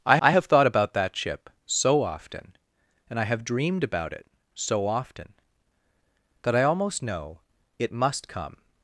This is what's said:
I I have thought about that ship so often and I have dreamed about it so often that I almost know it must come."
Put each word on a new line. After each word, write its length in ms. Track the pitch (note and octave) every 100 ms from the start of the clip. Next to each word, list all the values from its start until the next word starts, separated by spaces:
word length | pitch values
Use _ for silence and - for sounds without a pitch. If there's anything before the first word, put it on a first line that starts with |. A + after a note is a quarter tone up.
I 120 | - C#3+
I 120 | C#3+
have 140 | F3+
thought 220 | - D3 C3+
about 260 | G#2+ G#2
that 240 | G2+ F#2+ -
ship 320 | - D2+ - _ -
so 360 | - B2+ D3
often 520 | G2+ D2+ - - - _ _ _ _ _ _
and 100 | A#2
I 60 |
have 200 | A2 A#2
dreamed 380 | A#2 B2 D#3+ F#3
about 300 | C#3 F2 D#2+
it 140 | - - _ _
so 320 | - - G#2+ G2+
often 460 | A#2 C3+ - - _ _ _ _ _ _ _ _ _ _ _
that 120 | B2
I 80 | A#2+
almost 400 | C#3 F3+ G3+ -
know 360 | A#2+ F2 D2 F#2+ _ _ _ _
it 120 | A#2
must 380 | A#2 C3+ - -
come." 280 | G2 D2 - _ _